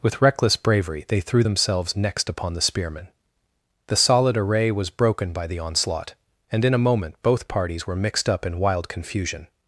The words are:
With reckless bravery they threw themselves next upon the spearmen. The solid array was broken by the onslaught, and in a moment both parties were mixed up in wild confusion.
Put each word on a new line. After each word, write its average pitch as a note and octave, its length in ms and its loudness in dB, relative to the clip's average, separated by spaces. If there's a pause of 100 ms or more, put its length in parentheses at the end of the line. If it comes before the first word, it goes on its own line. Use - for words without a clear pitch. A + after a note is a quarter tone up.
With - 200 0
reckless C3+ 360 4
bravery F2+ 520 0
they G2+ 120 2
threw A#2+ 220 2
themselves F#2+ 560 0
next G2+ 320 -2
upon F2+ 260 -6
the E2+ 60 -6
spearmen. E2+ 480 -4 (760)
The G#2+ 100 0
solid B2+ 400 4
array A2 340 2
was G2 200 -2
broken G#2+ 420 0
by E2+ 140 -4
the E2+ 120 -4
onslaught, E2 560 -4 (360)
and A2 120 2
in C3 120 4
a A#2+ 40 2
moment A#2 420 2
both A#2+ 280 2
parties E2+ 380 -4
were F2+ 100 -4
mixed G#2 320 0
up F#2+ 180 0
in F2 120 -4
wild F#2 280 0
confusion. F2 600 -6 (180)